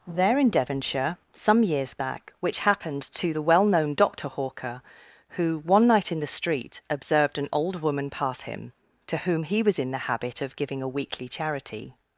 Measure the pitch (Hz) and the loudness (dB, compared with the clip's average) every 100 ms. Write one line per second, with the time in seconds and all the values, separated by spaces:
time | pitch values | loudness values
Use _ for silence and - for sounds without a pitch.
0 | - 165 190 269 262 160 127 139 - 139 | -6 0 2 4 4 4 0 -4 -2 -2
1 | 135 180 _ - - 220 214 143 135 - | -2 -4 _ -2 4 4 4 0 -2 -4
2 | 131 123 - _ 180 - 208 202 160 143 | -6 -6 -14 _ -4 2 2 2 -2 -6
3 | - - 175 156 151 170 208 175 151 147 | -4 -2 -2 0 4 6 6 4 2 2
4 | 208 - 139 - 135 - 127 123 - - | 0 0 -8 -6 -6 -6 -8 -8 -14 -20
5 | - _ _ - 165 160 156 196 240 220 | -20 _ _ -2 -2 -2 4 6 8 6
6 | - 160 147 - 175 143 - - _ 147 | 2 -2 -2 -2 0 -2 -4 -10 _ -6
7 | - 151 147 - 143 151 170 180 156 139 | 2 2 2 0 -2 -2 -2 -2 -2 -2
8 | 139 - 139 123 - 101 120 _ _ _ | -6 -4 -4 -4 -8 -10 -12 _ _ _
9 | - 156 185 165 156 208 214 - 127 131 | -6 -4 -2 -2 0 0 2 0 -4 -4
10 | - 120 123 - 135 - 143 135 131 135 | -4 -4 -4 -6 -8 -4 -6 -4 -4 -4
11 | 135 - 123 - 156 143 - 110 131 - | -6 -8 -10 -6 -4 -4 -8 -10 -12 -18
12 | _ | _